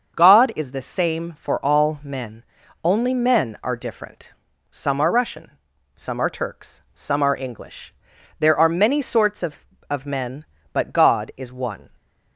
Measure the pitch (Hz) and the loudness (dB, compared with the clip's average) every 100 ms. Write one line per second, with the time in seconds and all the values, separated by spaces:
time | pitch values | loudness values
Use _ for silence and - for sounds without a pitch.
0 | _ - 175 208 254 - 135 135 - - | _ 4 8 8 4 -2 -6 -6 -4 -2
1 | 170 160 170 156 - 131 143 147 151 147 | -2 -2 -8 -10 -4 -2 2 2 2 -2
2 | 143 135 113 113 _ _ _ _ 175 214 | -8 -8 -8 -12 _ _ _ _ 0 2
3 | 247 254 240 240 120 - 127 120 120 - | 0 0 2 2 0 -4 -6 -4 -6 -8
4 | - - - _ _ _ _ - 147 139 | -16 -14 -20 _ _ _ _ -4 -2 0
5 | 160 226 240 - - _ _ _ _ - | 2 0 -2 -10 -16 _ _ _ _ -10
6 | - 120 135 - 123 - - - _ - | -6 -2 -2 -2 -6 -6 -12 -12 _ -10
7 | - 147 143 - 127 117 - - - _ | -2 0 0 0 -4 -8 -14 -16 -18 _
8 | _ _ _ _ 156 151 165 170 214 294 | _ _ _ _ 2 4 2 4 2 2
9 | - 233 208 - 165 - _ _ _ 143 | 0 2 0 0 -6 -8 _ _ _ -6
10 | 139 139 123 135 - _ _ 139 131 151 | -4 -4 -4 -8 -14 _ _ -4 -2 4
11 | 151 113 113 - 123 127 123 80 71 _ | 4 4 -4 -10 -12 -6 -6 -6 -16 _
12 | _ _ _ | _ _ _